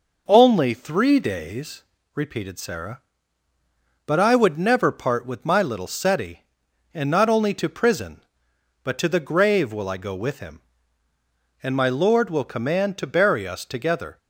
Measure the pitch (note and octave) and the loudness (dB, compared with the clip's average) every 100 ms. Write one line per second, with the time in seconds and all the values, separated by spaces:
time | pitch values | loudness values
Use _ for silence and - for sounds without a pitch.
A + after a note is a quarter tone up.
0 | _ _ - G#3 B3+ G#3 B2+ A2+ - E3 | _ _ 6 8 8 6 2 -2 -4 0
1 | C4 C#4+ A#2 F#2 D#2+ A2 D3+ - _ _ | 2 2 0 -6 -8 -10 -12 -16 _ _
2 | _ - D3 A#2+ F#2+ F#2 - E2+ F2 A#2+ | _ -8 -6 -6 -8 -10 -10 -10 -10 -14
3 | _ _ _ _ _ _ _ _ _ _ | _ _ _ _ _ _ _ _ _ _
4 | - D#3 G#3+ B3 G3+ D3 G3 B3 D#3 - | -2 2 4 6 4 2 0 2 2 0
5 | C3 A#2+ B2 B2 D#3 F#3+ E3+ G#2 F#2 - | -2 -2 -4 -8 0 0 0 -4 -8 -2
6 | F#3 F#3 F2+ F2 _ _ _ _ _ - | -2 -2 -4 -14 _ _ _ _ _ -6
7 | C#3 E3+ A3 A3 G#3+ G3 E3 - A#3+ F3+ | -2 2 2 2 0 -2 -6 0 0 0
8 | F2+ D#2 _ _ _ _ _ _ - B2+ | -6 -16 _ _ _ _ _ _ -8 -4
9 | E3+ F3 C#3 D#3+ G#3 G3+ B2+ G#2+ F#2+ F#2+ | -2 -2 0 2 4 2 0 -4 -6 -6
10 | G2 F#2+ B2 C#3+ E2 D2+ _ _ _ _ | -6 -6 -6 -6 -16 -16 _ _ _ _
11 | _ _ _ _ _ _ C3 C3+ C3 C3 | _ _ _ _ _ _ -4 0 0 2
12 | F#3+ A#3 A3 D#3 B2 A#2+ B2 F3+ G3+ F#3+ | 2 2 0 -4 -4 -6 -2 -2 -2 -6
13 | D3+ E3 G3+ C3+ F#2 F2+ - B2 D#3+ E3+ | -4 2 2 0 -4 -10 -10 -6 -4 -4
14 | D#2 - | -6 -14